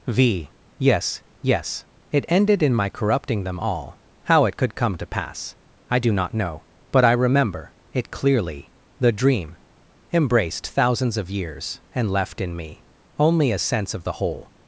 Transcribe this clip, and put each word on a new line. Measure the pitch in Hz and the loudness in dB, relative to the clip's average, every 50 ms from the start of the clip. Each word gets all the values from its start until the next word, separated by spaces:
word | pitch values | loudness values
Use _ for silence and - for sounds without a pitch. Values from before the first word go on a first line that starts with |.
| _ | _
V | - 110 107 127 120 101 87 76 - _ _ _ _ _ | -2 2 2 2 2 2 -2 -6 -10 _ _ _ _ _
Yes, | - 135 131 110 90 - - - - _ _ _ _ | 0 2 2 2 2 0 -6 -8 -10 _ _ _ _
yes, | - 127 113 85 80 - - - - _ _ _ _ _ | -2 0 0 0 -2 -8 -12 -12 -14 _ _ _ _ _
it | - 143 - | -2 -2 0
ended | - 170 190 208 196 208 175 160 | 2 2 2 4 2 2 2 2
in | 139 123 | 2 2
my | 110 101 98 | 2 0 -2
corrupting | - - 110 104 117 139 - - 120 104 95 | -2 -2 0 0 0 0 0 -4 -4 -4 -2
them | 92 90 90 | -4 -6 -4
all! | 104 110 92 80 69 - - - _ _ _ _ - | -4 -4 -4 -4 -8 -12 -16 -18 _ _ _ _ 0
How | - 165 156 127 | 4 4 4 4
it | 101 - | 4 2
could | - 135 113 - | 0 -4 -4 0
come | - 131 110 95 | -2 -2 -2 -2
to | 85 95 | -4 -8
pass | - - 104 82 - - - - - - _ _ _ _ _ _ _ | -6 -6 -6 -6 -6 -12 -14 -14 -14 -16 _ _ _ _ _ _ _
I | 123 127 | -2 0
do | 117 120 | 2 2
not | 104 98 90 - - | 2 0 -2 -2 -2
know, | 110 101 85 78 76 _ _ _ _ _ _ | -4 -4 -4 -6 -10 _ _ _ _ _ _
but | - 135 123 | 2 4 6
I | 117 | 6
remember | 123 120 127 120 131 143 135 104 85 82 73 - _ _ _ _ - | 4 4 4 4 4 2 2 0 -2 -6 -12 -14 _ _ _ _ -6
it | 135 - - | -6 -6 -6
clearly. | - - - 139 139 117 92 82 76 71 - _ _ _ _ _ _ _ | -10 0 2 2 2 2 0 -2 -6 -10 -14 _ _ _ _ _ _ _
The | 123 120 | 2 2
dream | 110 101 123 139 135 104 82 76 80 - _ _ _ _ _ _ _ _ _ _ - | 2 4 2 2 2 2 -4 -8 -14 -20 _ _ _ _ _ _ _ _ _ _ 0
embraced | 170 156 117 123 117 92 82 - - - | 0 2 4 4 2 2 0 -4 -8 -12
thousands | - - - 123 123 123 - 131 120 101 | -4 0 2 2 2 2 0 0 -2 -2
of | 107 92 87 | -4 -6 -4
years | 98 101 90 80 73 71 - - - - _ _ - | -4 -4 -4 -6 -8 -10 -12 -12 -12 -14 _ _ -4
and | 131 117 101 | -2 -2 0
left | 95 98 95 - - - | 0 0 0 -2 -4 -6
in | 98 87 85 | -6 -6 -4
me | 85 80 78 78 - _ _ _ _ _ _ _ | -8 -8 -10 -14 -18 _ _ _ _ _ _ _
only | - 147 160 170 165 151 127 | 2 2 2 4 4 2 2
a | 104 90 | 2 0
sense | - - 127 110 101 - - | -2 -2 -2 -2 -2 -4 -6
of | 92 85 | -6 -6
the | 90 - | -6 -4
whole. | - 101 87 78 69 - - _ _ _ | -2 -2 -2 -2 -6 -12 -18 _ _ _